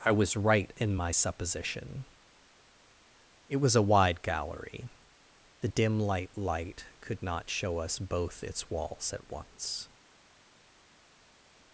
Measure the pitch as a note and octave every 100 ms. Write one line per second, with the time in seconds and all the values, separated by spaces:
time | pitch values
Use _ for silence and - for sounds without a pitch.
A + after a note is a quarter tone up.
0 | A2+ G#2+ G2 G#2+ G#2 G#2+ - - A2 F#2
1 | E2+ E2 G#2 - F2 - - - - C3+
2 | - - _ _ _ _ _ _ _ _
3 | _ _ _ _ - C#3 C3+ A2+ G2+ G2+
4 | F#2 F2 - E2 D2+ - - - B2 -
5 | _ _ _ _ _ _ A#2+ - A2 A2
6 | G#2 F#2 F#2 - F#2+ E2 F2 - - -
7 | - G#2+ F#2 E2+ - - G2 E2+ E2 -
8 | G2 F2+ E2+ - - - - E2 D#2 -
9 | - - - C2+ - - - - - _
10 | _ _ _ _ _ _ _ _ _ _
11 | _ _ _ _ _ _ _